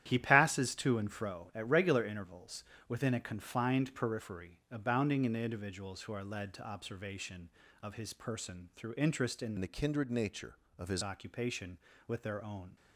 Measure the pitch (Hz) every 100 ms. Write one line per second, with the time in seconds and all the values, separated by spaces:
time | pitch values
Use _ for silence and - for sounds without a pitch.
0 | - 123 - 139 156 - 123 - 143 117
1 | 104 - 104 87 85 110 113 156 190 131
2 | 107 107 90 87 95 - - - - 117
3 | 135 120 - 107 - 127 123 131 131 -
4 | 117 110 - 90 87 87 _ 113 110 123
5 | 143 139 127 113 117 113 104 92 98 92
6 | - 101 98 104 101 - 113 104 - 95
7 | 101 98 - 90 87 _ - - 104 101
8 | 107 - - 110 - 90 87 - 113 120
9 | 151 - 123 - 117 104 92 - 147 147
10 | 135 120 104 - 58 - _ - 92 95
11 | 101 95 - - 120 - 92 87 - -
12 | - 117 107 104 107 101 92 - _